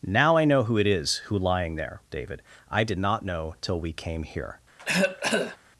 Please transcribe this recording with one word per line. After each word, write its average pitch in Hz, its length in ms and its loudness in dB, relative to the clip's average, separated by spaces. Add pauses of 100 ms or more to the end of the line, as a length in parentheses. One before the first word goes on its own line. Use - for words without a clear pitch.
Now 135 340 4
I 160 80 6
know 139 180 6
who 113 140 2
it 104 100 4
is 90 300 2 (100)
who 101 100 -2
lying 90 380 0
there, - 340 -8
David. 67 320 -10 (280)
I 110 140 2
did 107 160 -2
not 101 260 0
know 82 360 -6
till 87 200 -2
we 82 120 -6
came 82 300 -6
here." - 380 -10 (1200)